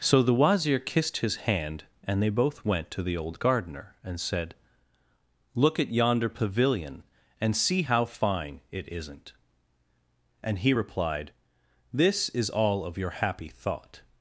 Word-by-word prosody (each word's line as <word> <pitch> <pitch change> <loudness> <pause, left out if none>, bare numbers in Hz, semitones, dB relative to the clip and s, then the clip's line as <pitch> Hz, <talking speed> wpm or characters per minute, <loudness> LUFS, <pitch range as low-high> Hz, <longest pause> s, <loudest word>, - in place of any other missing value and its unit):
So 135 -2 +7
the 125 0 +4
Wazir 150 +1 +4
kissed 160 +5 0
his 110 -3 0
hand 80 -9 -2 0.2
and 100 +1 0
they 105 - +3
both 120 +7 0
went 90 -6 0
to 95 - -4
the 90 0 -2
old 80 0 -6
Gardener 115 - -1
and 90 -2 -7
said, 85 -1 -3 1.0
"Look 155 +6 +3
at 150 - 0
yonder 120 0 +3
pavilion 110 - 0 0.4
and 110 0 +1
see 185 +12 +3
how 120 -7 +3
fine 100 - -3
it - - -7
isn't!" 75 -5 -11 1.1
And 110 -3 -3
he 135 +8 +4
replied, 85 - -2 0.6
"This 195 +7 +3
is 120 -4 -1
all 105 -2 +1
of 90 +2 -8
your 95 -2 -2
happy - - -3
thought." - - -7
110 Hz, 150 wpm, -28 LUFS, 85-125 Hz, 1.1 s, So